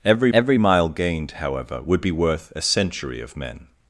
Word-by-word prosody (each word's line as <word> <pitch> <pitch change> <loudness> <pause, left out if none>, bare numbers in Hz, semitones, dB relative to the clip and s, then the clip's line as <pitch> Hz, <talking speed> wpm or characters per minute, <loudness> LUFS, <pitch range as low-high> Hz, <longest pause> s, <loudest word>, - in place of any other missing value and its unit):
Every 115 +4 +4
every 120 +3 +4
mile 95 -7 +4
gained, 80 -2 -4
however, 65 -2 -7
would 90 +1 +1
be 95 -2 -2
worth 80 -1 -2
a - - -8
century 85 -10 -1
of - - -14
men. - - -12
85 Hz, 185 wpm, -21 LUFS, 80-100 Hz, -, Every